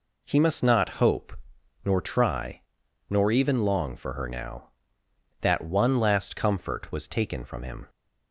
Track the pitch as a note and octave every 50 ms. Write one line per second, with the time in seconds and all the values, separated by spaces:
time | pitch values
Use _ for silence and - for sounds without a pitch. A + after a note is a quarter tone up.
0 | _ _ _ _ _ - - C#3+ D#3 E3 D#3 - - B2 A#2+ G#2+ F#2 - - -
1 | B2+ A2 D2+ B1+ - - - - - - - - _ _ _ _ - G2 F#2+ F#2
2 | - - - B2 B2 G2+ C#2+ A#1+ A1+ B1 - - _ _ _ _ _ _ _ _
3 | _ _ G2+ G2+ G2+ G#2+ A2+ C3 C3+ C#3 C3+ B2 G#2+ G2+ G2 F#2 D#2 C2+ A#1+ -
4 | - C2+ C2 C2+ C2 A#1+ B1 B1 A1+ A1+ A1+ A#1+ - _ _ _ _ _ _ _
5 | _ _ _ _ _ _ _ _ - F#2+ F2 - - E2 F2 G2 A2+ C3 C3+ B2
6 | A2+ G#2+ G#2 G2 - - - - - G#2+ G2+ F2+ - - B1 A1+ - - - D#2
7 | - - - A#2 A2 - - C2 A#1 - - A#1+ B1 B1+ A1+ A1 - - _ _
8 | _ _ _ _ _ _